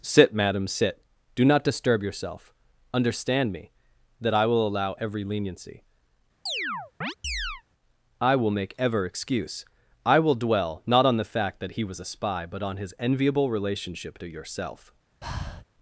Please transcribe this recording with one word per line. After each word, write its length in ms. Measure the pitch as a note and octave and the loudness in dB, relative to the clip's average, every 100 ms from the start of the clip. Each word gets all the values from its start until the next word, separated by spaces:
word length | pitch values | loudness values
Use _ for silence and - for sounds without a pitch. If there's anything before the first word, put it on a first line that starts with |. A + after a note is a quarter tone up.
"Sit, 320 | - C#3+ C#3+ | 4 6 6
madam, 340 | G#2 G2+ G2 F#2+ | 4 0 0 -4
sit. 340 | - - - _ _ _ | -2 -2 -2 _ _ _
Do 100 | - | 4
not 180 | C3 D3 | 4 6
disturb 380 | C#3+ - C3 A2+ | 2 -2 0 0
yourself! 520 | G2 - F2+ D#2+ - _ _ _ _ | 0 -6 -10 -12 -18 _ _ _ _
Understand 580 | B2+ A#2+ A2 - C3 B2 | -2 0 -2 -2 0 -2
me, 200 | E2+ - _ _ _ _ _ | -4 -14 _ _ _ _ _
that 140 | A2+ | 0
I 120 | G#2+ A2 | 2 4
will 200 | A#2 G#2+ | 2 2
allow 280 | G2+ G2 - | 0 -4 -4
every 260 | A2 G#2 | -6 -4
leniency. 600 | G2+ G#2 G2 F2+ - - _ _ _ _ _ _ - C6+ - C6+ D#5+ _ - - - - C6+ C6 _ _ _ _ _ _ | -4 -4 -4 -8 -14 -18 _ _ _ _ _ _ -8 -6 -4 -8 -10 _ -10 -8 0 2 2 -4 _ _ _ _ _ _
I 140 | B2 C3+ | 2 4
will 140 | A2 | 2
make 220 | G2+ F#2+ - | 0 -4 -2
ever 280 | B2+ A2+ | 0 0
excuse! 600 | F2+ - - B2 D#2+ - - _ _ _ | -2 -6 -2 -2 -2 -10 -18 _ _ _
I 140 | A#2+ D3 | 4 4
will 160 | D#3+ | 6
dwell, 460 | A#2+ A#2 G#2+ E2+ D#2+ | 2 2 2 2 -6
not 200 | - B2 | 4 6
on 120 | C3 A2+ | 6 2
the 80 | |
fact 340 | G#2 A2+ G2 - | -2 -2 -4 -4
that 140 | F#2 | -8
he 100 | - | -6
was 160 | G#2 - | -6 -6
a 60 | |
spy, 400 | D#2+ - G#2+ F2+ | -12 -6 -4 -4
but 180 | E2+ G2 | -6 -6
on 140 | G2+ F#2+ | -6 -6
his 160 | G2 - | -8 -4
enviable 520 | A#2+ C3 C3+ C#3 C3+ | -2 2 2 2 0
relationship 680 | G#2+ G2+ G2+ - E2+ E2 - | 0 -2 -4 -6 -10 -12 -12
to 80 | F2 | -12
yourself." 680 | D#2 - - F2 A#1 - _ _ _ - - - - - _ | -12 -10 -8 -8 -10 -20 _ _ _ -10 -8 -8 -10 -18 _